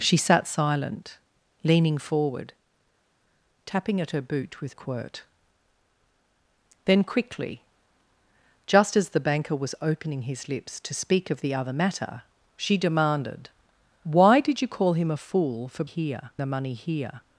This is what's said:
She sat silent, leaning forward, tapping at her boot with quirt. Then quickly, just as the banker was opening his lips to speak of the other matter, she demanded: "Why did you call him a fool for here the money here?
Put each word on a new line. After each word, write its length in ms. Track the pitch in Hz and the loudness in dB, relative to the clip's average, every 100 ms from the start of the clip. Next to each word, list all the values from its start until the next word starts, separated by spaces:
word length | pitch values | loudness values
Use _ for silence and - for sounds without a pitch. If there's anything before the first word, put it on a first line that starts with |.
She 160 | - 175 | 2 2
sat 300 | - 170 - | 4 2 2
silent, 720 | - 147 147 139 - - - _ _ _ _ | -2 0 -2 -4 -10 -14 -20 _ _ _ _
leaning 360 | 156 165 160 147 | 4 4 4 0
forward, 540 | - 156 147 127 - _ _ _ _ _ _ _ _ _ _ _ | -2 -2 0 -4 -12 _ _ _ _ _ _ _ _ _ _ _
tapping 340 | - 190 - 190 | -6 -4 -2 -4
at 80 | 170 | -2
her 100 | 151 | -6
boot 400 | 127 143 127 - | -4 -6 -6 -10
with 140 | 139 | -12
quirt. 540 | - - 123 - - - _ _ _ _ _ _ _ _ _ _ _ _ _ _ _ | -10 -8 -8 -8 -14 -20 _ _ _ _ _ _ _ _ _ _ _ _ _ _ _
Then 180 | - 190 | 4 4
quickly, 600 | 190 254 233 - - 117 _ _ _ _ _ _ _ _ _ _ - | 4 -2 -4 -8 -10 -10 _ _ _ _ _ _ _ _ _ _ 4
just 280 | 196 208 | 6 6
as 160 | 214 175 | 2 2
the 160 | 160 139 | 0 0
banker 300 | 147 147 143 | -2 -2 -4
was 180 | 135 - | -4 -4
opening 420 | 160 156 156 139 | -4 -4 -4 -6
his 260 | 120 131 - | -6 -8 -6
lips 320 | 135 - - | -8 -8 -16
to 120 | - | -10
speak 380 | 139 - 185 185 | -10 0 0 0
of 100 | 143 | -4
the 140 | 143 | -2
other 180 | 135 127 | -4 -4
matter, 520 | 135 190 - - 120 - _ _ - | -2 -2 -2 -8 -10 -18 _ _ -12
she 180 | - 202 | -2 0
demanded: 720 | 180 160 156 147 120 - - _ _ _ _ _ | 2 2 2 0 -4 -10 -18 _ _ _ _ _
"Why 360 | 165 160 190 262 | 0 6 8 8
did 200 | 294 262 | 4 -2
you 80 | 247 | -4
call 240 | - 185 | 0 2
him 180 | 165 165 | 2 0
a 60 | 151 | -2
fool 500 | - 190 151 117 127 | -2 0 0 -2 -8
for 180 | - | -8
here 480 | 147 170 156 120 120 - | -6 -4 -4 -6 -10 -8
the 80 | 139 | -4
money 280 | 135 135 | -4 -4
here? 480 | 120 - 156 123 127 _ | -6 -4 -4 -6 -10 _